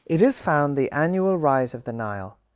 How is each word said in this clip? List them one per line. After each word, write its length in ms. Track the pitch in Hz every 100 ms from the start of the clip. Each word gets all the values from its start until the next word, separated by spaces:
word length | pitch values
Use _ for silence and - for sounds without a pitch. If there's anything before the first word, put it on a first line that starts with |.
It 160 | - 165
is 180 | 247 -
found 360 | - 151 147
the 160 | 139 135
annual 460 | 143 165 185 190 185
rise 360 | 147 135 127
of 100 | 120
the 100 | 120
Nile. 440 | 117 107 101 92 - _